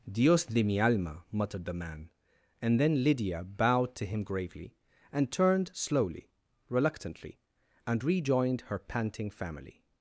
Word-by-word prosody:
"Dios 160 - +5
de 115 0 +2
mi 100 -1 +1
alma!" 90 -8 +1
muttered 100 -4 -3
the 90 - -5
man, 80 -2 -9 0.5
and 115 +1 +3
then 145 -3 +3
Lydia 105 - +1
bowed 125 +6 +2
to 105 - -5
him 105 +1 -4
gravely 95 -2 -7 0.4
and 140 -3 0
turned 185 0 +3
slowly, 135 - -1 0.4
reluctantly, 125 - -2 0.5
and 115 0 -1
rejoined 135 -7 +1
her 100 - -3
panting 110 0 -5
family. 80 -9 -11
115 Hz, 140 wpm, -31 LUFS, 95-130 Hz, 0.5 s, Dios